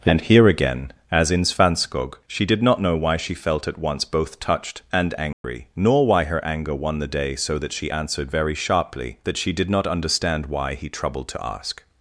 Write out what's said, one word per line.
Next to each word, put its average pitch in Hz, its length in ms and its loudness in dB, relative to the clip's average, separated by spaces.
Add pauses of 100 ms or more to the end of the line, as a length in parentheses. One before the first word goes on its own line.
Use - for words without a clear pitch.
And 82 180 4
here 113 260 8
again, 67 440 2 (200)
as 82 180 4
in 90 140 2
Svanskog, 82 720 2 (100)
she - 180 -4
did 107 200 2
not 123 180 4
know 90 140 2
why 80 220 0
she 85 180 -6
felt 78 320 -2
at 80 100 -6
once 76 260 -4
both - 360 -2
touched - 420 -4 (100)
and 90 260 0
angry, 64 580 -8
nor 127 320 4
why 92 160 4
her 78 200 -2
anger 78 300 -4
won 76 240 -2
the 73 100 -2
day 69 280 -2
so 76 240 -2
that 71 140 -6
she 76 180 -6
answered 73 420 -4
very 78 260 0
sharply 71 680 -2
that 90 160 -4
she 92 140 -2
did 92 180 -2
not 98 160 0
understand 80 600 -2
why 69 280 -4
he 71 140 -10
troubled 67 400 -6
to - 140 -10
ask. - 380 -8 (200)